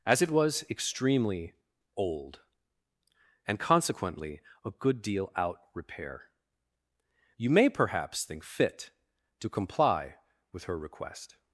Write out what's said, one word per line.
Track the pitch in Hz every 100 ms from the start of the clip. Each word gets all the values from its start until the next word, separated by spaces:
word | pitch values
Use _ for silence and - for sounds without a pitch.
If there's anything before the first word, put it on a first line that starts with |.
As | - 127
it | 175
was | 156 151 143 -
extremely | 107 - - 131 135 110 92 82 _ _ _ _
old, | - 92 78 69 71 _ _ _ _ _ _ _ _ _ _
and | - 107
consequently | - 170 - - 92 80 78 73 - -
a | 110
good | - 135 123
deal | 104 98 98
out | - 87 87 _
repair, | 87 78 - 73 64 - _ _ _ _ _ _ _ _ _ _ -
you | 120
may | 170 269
perhaps | - 120 87 73 -
think | - 78
fit | - - 131 - - _ _ _ _ _
to | 110
comply | - 95 - 143 85 69 - _ _ _
with | 92
her | - 85
request. | 78 - 67 - - _ _